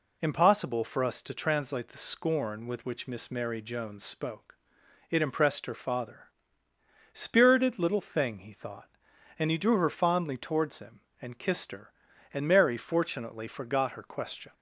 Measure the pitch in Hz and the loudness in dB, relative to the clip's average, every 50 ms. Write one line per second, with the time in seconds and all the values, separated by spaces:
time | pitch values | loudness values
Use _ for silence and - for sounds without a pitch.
0 | _ _ _ _ - 156 131 - 170 196 208 - - 135 117 117 110 - - 135 | _ _ _ _ -4 -2 2 6 8 8 8 6 0 -2 -2 -2 -2 -2 -2 0
1 | 127 123 - - - - 127 - - 160 151 147 139 - 143 123 117 - - - | 0 0 -2 -4 -8 -8 -8 -4 0 0 0 0 0 -2 -4 -4 -6 -6 -10 -6
2 | - - - - - 165 160 151 123 107 107 107 117 120 123 120 - 127 120 - | -6 -6 -6 -2 -2 -2 0 0 -2 -4 -6 -6 -6 -6 -8 -6 -4 -6 -6 -6
3 | - - 123 117 - - 123 123 120 117 117 113 107 110 120 120 113 107 101 101 | -6 -8 -6 -8 -6 -6 -4 -4 -2 -2 -4 -6 -6 -6 -6 -6 -6 -6 -8 -8
4 | - - - _ 143 127 110 - _ - _ _ _ _ _ _ _ _ - _ | -8 -8 -6 _ -6 -8 -8 -10 _ -20 _ _ _ _ _ _ _ _ -20 _
5 | _ _ 165 160 156 139 - - 151 143 - - - - 117 - - 131 123 123 | _ _ 0 0 0 0 2 2 2 2 2 0 -6 -6 -8 -6 -4 -2 -2 -2
6 | 117 113 - - - _ _ _ _ _ _ _ _ _ _ _ _ _ _ _ | -4 -6 -12 -20 -20 _ _ _ _ _ _ _ _ _ _ _ _ _ _ _
7 | - _ _ - - - - 226 247 254 262 254 254 254 - - 170 170 202 202 | -20 _ _ -10 -10 2 6 8 8 8 8 6 4 0 0 0 0 0 0 0
8 | - - - 160 139 120 110 92 90 110 104 - - 107 101 101 - _ _ _ | -4 -2 -2 0 0 0 -4 -8 -14 -18 -16 -12 -12 -12 -12 -14 -18 _ _ _
9 | _ _ _ _ - - - - 160 156 165 160 180 220 240 196 170 147 - - | _ _ _ _ -20 -20 -6 -2 0 0 0 2 2 2 4 4 2 0 2 2
10 | 180 175 170 180 175 151 131 123 - - 160 156 160 151 - - 104 - - - | 2 2 2 2 0 -2 -6 -8 -6 -2 0 0 0 0 -4 -12 -12 -14 -18 -20
11 | _ _ _ _ - 123 123 _ - 185 180 - - - - 98 107 - _ _ | _ _ _ _ -12 -12 -12 _ -4 -2 -2 -2 -4 -8 -10 -14 -14 -20 _ _
12 | _ _ _ - - _ - 143 143 156 180 196 180 135 120 113 - - 165 170 | _ _ _ -20 -20 _ -6 -4 2 6 6 6 6 6 2 -4 -4 0 2 2
13 | 160 - - 135 113 117 - 113 113 117 - - 127 117 135 135 135 123 - 113 | 2 2 -4 -6 -8 -8 -8 -10 -10 -8 -8 -10 -6 0 0 0 0 0 -4 -10
14 | 101 _ - - 117 - - - - - _ _ | -16 _ -8 -6 -6 -6 -8 -10 -12 -18 _ _